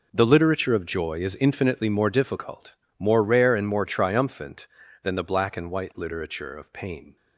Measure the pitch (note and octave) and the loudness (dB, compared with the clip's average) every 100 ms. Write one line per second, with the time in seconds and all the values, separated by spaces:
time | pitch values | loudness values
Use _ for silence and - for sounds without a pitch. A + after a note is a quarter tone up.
0 | _ - A#2 D3+ D#3+ D#3 - A2 F2 F#2+ | _ 2 6 6 6 2 0 0 0 -4
1 | E2 D#2+ F#2 F#2+ C3+ - C3 B2+ A2 G#2 | -4 -4 -4 2 0 2 0 0 -2 0
2 | G#2 A#2 C3+ F#2+ - - - _ _ _ | 2 0 -2 -6 -8 -14 -20 _ _ _
3 | G2+ A2+ G#2 B2 B2+ A2+ G#2 G#2 F#2+ - | 2 4 4 4 4 2 0 -2 -2 0
4 | F#2+ A2 C3+ - C#2+ - - _ - - | 2 2 0 -4 -14 -14 -20 _ -20 -8
5 | F#2+ F#2 F2+ F#2+ G2 - E2+ F#2+ F#2 - | -4 -4 -2 -2 -2 -6 -8 -8 -8 -8
6 | E2+ E2 D#2 - D2 D2 - - G2+ D#2 | -8 -8 -8 -10 -12 -14 -16 -12 -10 -10
7 | D2+ _ _ | -16 _ _